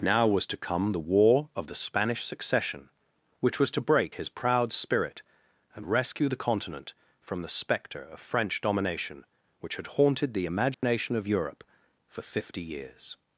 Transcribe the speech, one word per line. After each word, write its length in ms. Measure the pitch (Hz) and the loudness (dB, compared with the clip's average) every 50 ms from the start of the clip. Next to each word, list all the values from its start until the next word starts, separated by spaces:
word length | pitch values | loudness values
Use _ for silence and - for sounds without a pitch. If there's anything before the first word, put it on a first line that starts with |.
| 95 | 4
Now 220 | 92 104 117 117 | 4 4 6 6
was 220 | 110 101 95 - | 4 4 2 0
to 100 | - - | -2 -8
come 360 | - - - 87 87 98 104 101 | -10 -4 -2 0 0 0 0 0
the 140 | 85 78 | -2 -2
war 420 | 80 92 101 104 110 123 143 151 151 _ | 2 6 6 8 8 6 6 2 -2 _
of 120 | 117 - | -10 -8
the 80 | 73 - | -8 -8
Spanish 480 | - - - - 101 104 113 120 - - | -8 -10 -2 0 0 0 0 -2 -4 -6
Succession, 680 | - - - - - - 117 - - - 71 69 - _ _ _ _ _ _ _ _ _ _ | -10 -8 -6 -2 2 2 2 0 0 -8 -10 -14 -20 _ _ _ _ _ _ _ _ _ _
which 200 | - 127 - - | 0 0 2 2
was 100 | 143 - | 0 0
to 160 | - 147 123 | 0 -4 0
break 280 | - 156 135 95 80 - | 2 2 2 2 0 -6
his 160 | - 82 - | -4 -4 -4
proud 420 | _ - - 123 123 123 120 113 | _ -2 0 2 2 2 2 0
spirit 520 | - - - _ 127 110 87 73 - - - _ _ _ _ _ _ _ _ _ _ | -2 -4 -2 _ 0 0 0 -2 -6 -14 -20 _ _ _ _ _ _ _ _ _ _
and 160 | 107 - 82 | -12 -4 0
rescue 380 | 104 123 131 - - - 147 139 | 0 0 0 0 -2 0 0 -2
the 80 | 135 | 0
Continent 560 | - - - 113 101 - - 78 69 - - - _ _ _ _ _ | -2 0 0 0 0 -2 -6 -10 -10 -12 -14 -18 _ _ _ _ _
from 200 | _ - 98 90 | _ -6 -6 -6
the 80 | 85 - | -2 -2
spectre 580 | - - - - 120 101 - - - 71 67 78 78 | -2 -2 0 0 -2 -2 -2 -12 -14 -12 -12 -12 -16
of 80 | - | -18
French 400 | - - - 120 110 95 - - | -8 -2 -2 0 0 0 -2 0
domination 640 | - 107 101 101 98 95 87 78 - - 76 67 - _ _ _ _ _ _ _ | 0 2 2 2 0 0 -2 -4 -6 -8 -10 -16 -18 _ _ _ _ _ _ _
which 160 | - 85 - | -10 -10 -10
had 120 | - 90 | -10 -10
haunted 480 | - - - 143 143 135 - - - 110 | -6 4 4 6 6 6 2 -2 -2 0
the 100 | 98 90 | -2 -2
imagination 720 | 82 87 98 117 135 127 _ - 123 120 113 - - 117 | 0 0 0 0 0 -2 _ 0 0 0 0 -2 -2 -2
of 100 | 113 98 | -2 0
Europe 380 | 101 104 95 80 71 - _ - _ _ _ _ _ _ _ _ | 2 0 0 0 -2 -8 _ -20 _ _ _ _ _ _ _ _
for 140 | _ - - | _ -14 -14
fifty 400 | - - - 107 - - - 98 | -12 -6 -6 -6 -6 -4 -10 -10
years. 580 | 85 80 76 71 67 65 - - - - - _ _ _ _ | -8 -6 -8 -8 -10 -12 -12 -10 -10 -10 -10 _ _ _ _